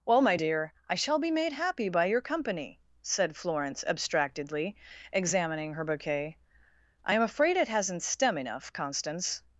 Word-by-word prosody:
"Well, 235 +3 +6
my 220 - +6
dear, 155 -2 0 0.2
I 175 - +1
shall 295 - +2
be 325 +1 0
made 320 0 +1
happy 300 - -1
by 170 -2 +4
your 230 +7 +3
company," 245 - -4 0.2
said 155 - +1
Florence 150 -5 -3
abstractedly, 150 +3 -1 0.4
examining 165 -5 0
her 160 +1 -5
bouquet, 150 0 -3 0.7
"I - - +3
am 220 - +5
afraid 295 - +4
it 325 -9 +3
hasn't 190 -6 0
stem 255 - +2
enough, 130 0 -7
Constance! 150 +4 -2
175 Hz, 155 wpm, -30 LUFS, 155-235 Hz, 0.7 s, Well